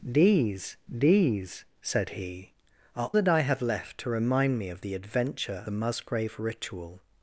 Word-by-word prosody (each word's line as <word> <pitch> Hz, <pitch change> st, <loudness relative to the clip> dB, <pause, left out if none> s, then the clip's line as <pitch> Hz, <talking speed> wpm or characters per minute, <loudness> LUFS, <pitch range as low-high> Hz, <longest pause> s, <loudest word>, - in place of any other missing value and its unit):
"These 125 Hz, -, +3 dB
these," 125 Hz, -, +3 dB, 0.2 s
said -, -, 0 dB
he, 90 Hz, 0 st, -9 dB, 0.4 s
"are 120 Hz, +11 st, -4 dB
that 210 Hz, -3 st, +4 dB
I 160 Hz, -2 st, +6 dB
have 135 Hz, -2 st, 0 dB
left 115 Hz, -4 st, -3 dB
to 120 Hz, -, -5 dB
remind 130 Hz, +3 st, +2 dB
me 95 Hz, -4 st, -5 dB
of 90 Hz, +1 st, -11 dB
the 100 Hz, -1 st, -5 dB
adventure 105 Hz, -1 st, -3 dB
the 105 Hz, -, -7 dB
Musgrave 110 Hz, 0 st, -3 dB
Ritual." 95 Hz, -6 st, -7 dB
115 Hz, 150 wpm, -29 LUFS, 100-130 Hz, 0.4 s, I